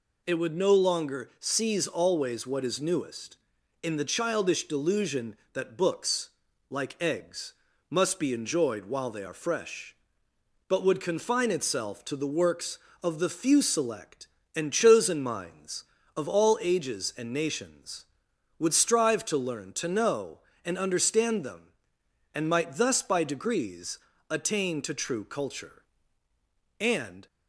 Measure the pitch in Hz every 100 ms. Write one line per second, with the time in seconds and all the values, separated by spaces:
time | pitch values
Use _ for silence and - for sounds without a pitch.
0 | _ _ - 170 170 160 196 202 185 175
1 | 147 135 113 _ - - 220 202 - 165
2 | 180 170 127 117 127 131 127 127 156 170
3 | - - - - _ _ _ _ 170 151
4 | 143 - 233 220 185 160 - 147 151 208
5 | 190 135 113 - _ 131 123 117 180 -
6 | - - - _ _ _ _ 131 139 -
7 | 170 107 85 - - _ _ _ _ 165
8 | 185 - 147 117 113 160 147 110 95 135
9 | 127 107 95 - 170 147 85 - - _
10 | _ _ _ _ _ _ _ 185 185 185
11 | 180 165 - 240 240 160 - 135 107 98
12 | - 143 143 151 175 170 - - _ _
13 | 175 156 180 - 254 285 - - 123 104
14 | 78 - - _ _ 160 151 - 226 226
15 | 185 160 127 107 87 78 76 - - _
16 | _ - 151 202 220 220 175 180 131 101
17 | - - 117 135 156 - 87 76 - -
18 | - _ _ _ _ _ 160 156 - 233
19 | 220 214 - 147 127 117 95 95 170 196
20 | 226 123 90 76 _ _ 175 185 190 180
21 | - 220 233 220 127 85 82 _ _ _
22 | _ _ _ 151 156 170 165 143 247 254
23 | - 185 147 135 226 220 107 87 90 -
24 | _ _ _ 151 - 208 190 151 131 143
25 | - 117 98 - 135 - 80 - _ _
26 | _ _ _ _ _ _ _ _ 220 202
27 | 110 92 - _